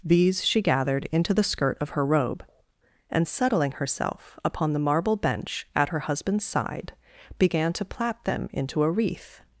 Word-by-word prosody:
These 180 +2 +4
she 220 - +4
gathered 135 -4 +1
into 170 +4 +2
the 210 - +4
skirt 135 -8 0
of 150 - -4
her 145 -2 0
robe, 145 -4 +1 0.7
and 165 0 +1
settling 165 - +1
herself 140 0 -4
upon 155 -1 0
the 150 - 0
marble 155 +9 +2
bench 205 - -3
at 145 0 +3
her 160 - -2
husband's 195 +8 -1
side, - - -4 0.4
began 165 -3 +3
to 205 - -4
plait 235 +2 -4
them - - -2
into 135 +3 -1
a 155 - +3
wreath. 180 -1 -3
165 Hz, 170 wpm, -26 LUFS, 145-195 Hz, 0.7 s, These